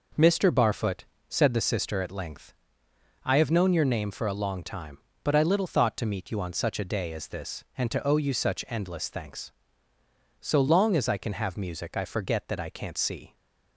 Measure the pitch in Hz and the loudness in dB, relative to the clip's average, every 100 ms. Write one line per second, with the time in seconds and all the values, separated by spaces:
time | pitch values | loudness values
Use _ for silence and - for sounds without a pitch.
0 | _ - 160 - 185 127 113 - 104 90 | _ 4 4 6 4 6 4 2 -2 -2
1 | - _ _ - 143 117 - 107 - 98 | -10 _ _ 2 2 4 0 -2 -2 -2
2 | 92 98 85 76 - _ _ _ _ _ | -2 -4 -8 -10 -18 _ _ _ _ _
3 | _ _ 123 139 147 170 185 175 139 117 | _ _ 0 2 4 4 4 4 4 2
4 | 104 - 110 101 98 95 - 92 78 71 | -2 -2 -4 -2 -2 -4 -6 -8 -10 -14
5 | _ _ - 147 156 196 185 156 117 - | _ _ 0 2 4 2 0 2 2 2
6 | 110 98 - 107 90 - 117 - 92 104 | -4 -4 -4 -4 -4 -2 -4 -4 -4 -4
7 | 87 80 - 85 - - _ - 123 - | -4 -6 -8 -10 -8 -12 _ -4 -2 0
8 | 143 151 139 127 110 90 - 113 90 85 | 0 0 0 0 -2 -2 -6 -6 -6 -6
9 | - 90 76 - - _ _ _ _ _ | -6 -8 -10 -14 -16 _ _ _ _ _
10 | _ _ _ _ - 147 135 170 220 175 | _ _ _ _ 0 2 4 4 4 2
11 | 120 104 110 98 104 98 92 82 85 - | 0 -2 -4 -4 -4 -4 -6 -6 -6 -6
12 | 95 113 95 110 - 92 82 - 92 85 | -4 -4 -2 -4 -2 -6 -6 -8 -8 -4
13 | - 80 - _ _ _ _ | -6 -6 -12 _ _ _ _